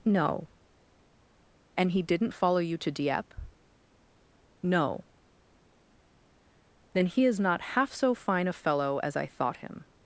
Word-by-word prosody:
'No.' 190 -5 +2 1.3
'And 180 0 +3
he 190 +1 +2
didn't 180 +7 0
follow 180 -1 +3
you 165 -1 -2
to 160 0 -3
Dieppe?' 145 -1 -2 1.3
'No.' 175 -5 +1 1.9
'Then 185 -1 +3
he 260 +9 +3
is 240 -5 +3
not 180 -3 0
half 260 +2 +3
so 260 -2 +2
fine 185 -6 0
a 180 - -1
fellow 140 -4 0
as 145 - -4
I - - -2
thought - - -3
him.' - - -15
180 Hz, 130 wpm, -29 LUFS, 165-195 Hz, 1.9 s, And